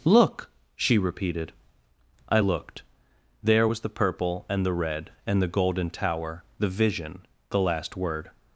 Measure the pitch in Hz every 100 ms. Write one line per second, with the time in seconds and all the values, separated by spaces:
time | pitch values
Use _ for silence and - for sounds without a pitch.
0 | 156 220 196 - - _ _ - - 113
1 | 92 - 92 82 80 - _ _ _ _
2 | _ _ - 110 98 82 - - - _
3 | _ _ _ _ 104 110 113 113 107 -
4 | 98 87 90 90 - 98 92 87 80 78
5 | 80 - - 98 90 98 92 90 87 -
6 | 95 82 82 82 _ _ 101 92 110 90
7 | 78 85 _ _ _ 101 90 82 - 92
8 | 90 80 78 _ _